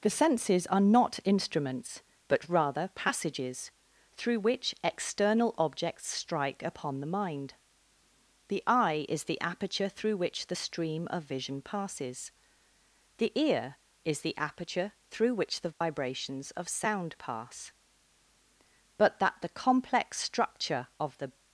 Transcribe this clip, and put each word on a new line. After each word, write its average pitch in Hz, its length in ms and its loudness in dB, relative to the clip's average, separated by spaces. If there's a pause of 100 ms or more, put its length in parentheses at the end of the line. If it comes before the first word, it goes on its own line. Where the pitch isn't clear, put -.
The 254 80 4
senses 233 580 4
are 196 140 4
not 208 440 6
instruments, 156 760 0 (260)
but 143 220 2
rather 160 460 2
passages, 131 760 -4 (400)
through 233 280 0
which 226 340 0 (100)
external 220 760 2
objects 160 480 -2
strike - 560 -4
upon 139 380 -6
the 143 60 -6
mind. 160 460 -4 (960)
The - 180 -2
eye 180 420 2
is - 180 -2
the - 140 -4
aperture 190 500 -4
through 214 280 -2
which - 300 -4
the 180 80 -4
stream 165 560 -4
of 170 140 -4
vision 139 380 -6
passes, 190 680 -8 (840)
the 226 200 0
ear 143 380 2 (300)
is 151 160 0
the - 160 -4
aperture 175 560 -4 (160)
through 240 240 2
which - 260 -2
the - 80 -6
vibrations 139 840 -4
of 175 180 -8
sound 196 480 -2
pass. - 560 -10 (1200)
But - 240 6
that - 220 2
the 170 80 -6
complex - 680 2
structure - 680 -2 (100)
of 147 200 -4
the 135 160 -8 (200)